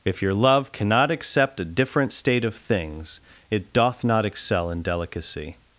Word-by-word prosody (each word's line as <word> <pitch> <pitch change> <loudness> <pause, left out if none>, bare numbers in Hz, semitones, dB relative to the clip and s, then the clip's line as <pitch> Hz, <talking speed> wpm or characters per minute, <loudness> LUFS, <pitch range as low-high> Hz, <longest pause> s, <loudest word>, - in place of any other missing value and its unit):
If 95 -1 -3
your 95 0 +1
love 135 +5 +4
cannot 110 +9 +3
accept 135 -6 +1
a 90 - -3
different 130 - 0
state 125 -3 +1
of 115 -1 -2
things 80 -9 -4 0.3
it 105 -4 -3
doth 120 0 +2
not 110 -2 +3
excel 85 -3 -1
in 85 0 -6
delicacy. 85 -1 -6
110 Hz, 165 wpm, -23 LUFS, 90-130 Hz, 0.3 s, love